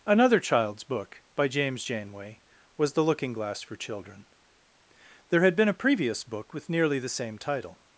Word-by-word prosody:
Another 225 +2 +7
child's 110 - +1
book, - - -7
by 145 -1 +3
James 135 -3 -1
Janeway, 105 -2 -8 0.4
was 150 -2 +1
The 160 - +3
Looking 145 -5 0
Glass 105 -3 -6
for - - -13
Children. - - -11 1.0
There 170 0 +4
had 190 0 +6
been 220 0 +6
a 205 - +4
previous 180 - +1
book 110 0 -11
with 150 +1 -11
nearly 160 -5 +2
the 130 - -6
same 115 -3 -5
title. 140 +2 -6
135 Hz, 175 wpm, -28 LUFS, 110-165 Hz, 1.0 s, Another